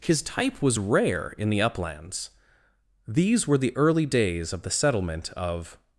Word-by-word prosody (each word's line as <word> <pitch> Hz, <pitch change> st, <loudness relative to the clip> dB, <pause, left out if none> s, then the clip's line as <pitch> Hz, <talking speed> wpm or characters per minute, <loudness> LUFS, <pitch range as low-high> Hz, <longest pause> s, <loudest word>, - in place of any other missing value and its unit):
His 160 Hz, -4 st, +2 dB
type 250 Hz, +10 st, -2 dB
was 130 Hz, -6 st, +3 dB
rare 100 Hz, -1 st, +1 dB
in 105 Hz, 0 st, -2 dB
the 105 Hz, -1 st, +1 dB
uplands. 90 Hz, -6 st, -3 dB, 0.8 s
These 190 Hz, -, +2 dB
were 145 Hz, -1 st, +4 dB
the 130 Hz, -3 st, -1 dB
early 160 Hz, +2 st, +4 dB
days 90 Hz, -, 0 dB
of 95 Hz, -3 st, -8 dB
the 95 Hz, -, -8 dB
settlement 95 Hz, -, 0 dB
of 85 Hz, -2 st, -7 dB
105 Hz, 160 wpm, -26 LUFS, 85-145 Hz, 0.8 s, were